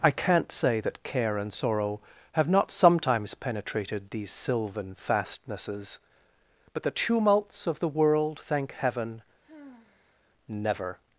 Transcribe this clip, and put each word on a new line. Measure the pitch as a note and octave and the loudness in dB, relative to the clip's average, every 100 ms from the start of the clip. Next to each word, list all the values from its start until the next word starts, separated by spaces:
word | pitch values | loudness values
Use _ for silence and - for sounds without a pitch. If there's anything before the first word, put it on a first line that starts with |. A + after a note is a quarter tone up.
I | D#3 | 4
can't | - - F3 - | 2 2 2 2
say | - C#3 A2+ | 0 2 2
that | G#2 - | -2 -6
care | - C3 A2+ G#2 | -6 -2 0 -2
and | G#2 | -4
sorrow | - B2 G#2+ G#2 G#2 - - _ | -4 0 0 0 -4 -12 -20 _
have | - D#3 | -2 2
not | F#3+ - | 2 2
sometimes | - F3 E3+ C3+ A#2 G#2 | 6 6 6 2 0 -2
penetrated | - C3 A2 - A2 G2 G#2 G2 | -6 -6 -6 -4 -4 -4 -6 -6
these | A2 G2+ | -8 -4
sylvan | - - A#2+ G#2+ G2+ F#2+ | -4 -2 -2 -2 -6 -8
fastnesses; | F#2+ - G#2+ F#2+ - - G2+ - G#2 G2+ - _ _ _ _ _ _ _ | -10 0 0 0 -10 -8 -8 -6 -6 -8 -14 _ _ _ _ _ _ _
but | - | -4
the | - | -2
tumults | - - A#3 G#3+ G3+ G#3 - - | -2 0 4 4 4 2 -6 -4
of | D3+ | -2
the | E3+ | -2
world, | D3 D#3 D3+ D3+ D3 | 4 4 4 0 -6
thank | - D3 C#3 - | -4 -2 -2 -2
Heaven! | B2+ A#2+ A2+ A2+ _ _ _ D#4 C#4 A#3+ A3 _ _ _ _ _ - | -2 0 -6 -8 _ _ _ -20 -20 -20 _ _ _ _ _ _ -10
never.' | G#2 G#2+ G2+ F2+ F#2 _ | -4 -2 -2 -4 -8 _